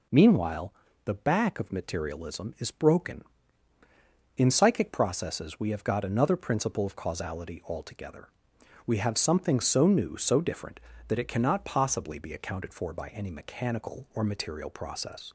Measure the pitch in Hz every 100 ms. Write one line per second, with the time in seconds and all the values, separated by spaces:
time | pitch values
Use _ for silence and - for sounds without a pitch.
0 | _ 127 220 151 82 80 92 _ _ _
1 | - 101 - 185 214 - - 92 - 87
2 | 76 73 80 - 104 - 120 _ 156 175
3 | - - - _ _ _ _ _ _ _
4 | _ _ _ - 127 - 220 - 208 -
5 | 104 87 85 - 80 - 107 104 - 104
6 | 95 104 147 175 - 110 107 110 98 -
7 | 90 85 82 82 85 82 - 82 - -
8 | 71 71 - _ _ _ - - - 110
9 | 117 110 - 180 - 127 - 131 165 185
10 | 90 76 - 123 - - - - - -
11 | - 113 - 120 120 101 - 139 135 -
12 | 95 76 80 - - 95 85 - 87 80
13 | 73 - 98 73 - - 123 117 - -
14 | 135 - 107 101 - 78 71 - 76 76
15 | - - -